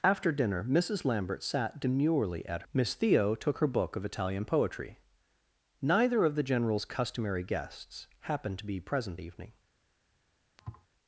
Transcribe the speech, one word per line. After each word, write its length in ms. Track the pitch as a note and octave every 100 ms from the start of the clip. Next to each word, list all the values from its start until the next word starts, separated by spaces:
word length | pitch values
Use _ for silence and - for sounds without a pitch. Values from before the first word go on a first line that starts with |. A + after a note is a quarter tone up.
After 280 | F3+ G3+ E3+
dinner 320 | D3 A2+ F#2
Missus 420 | A2+ D3 - G#3
Lambert 380 | C3+ A2 F#2 G2
sat 380 | - C#3 A2+ -
demurely 680 | B2+ C3 D3+ D#3+ G2 F2 -
at 180 | E2+ -
Miss 200 | B2+ B2
Theo 420 | - A3+ C#3+ G2+
took 240 | A2 - -
her 80 | D3
book 280 | B2+ F2+
of 100 | G#2
Italian 400 | G2+ - F#2+ F#2+
Poetry. 540 | G#2+ D#3 G#2 - - - _ _ _ _ _ _ _ _
Neither 440 | C#3 G3 B3 A#3
of 100 | E3
the 80 | D3
General's 420 | C3+ B2+ A#2 G#2+
customary 600 | - - A#2+ - G#2+ F#2
guests 640 | F#2 F#2 C#2 - - - - _
happened 380 | - D3 G#2 F#2
to 80 | G#2
be 140 | G2
present 380 | - C#3 G#2+ E2+
evening. 340 | E2 - F#2 - _ _ _ _ _ _ _ _ _ _ - - _ _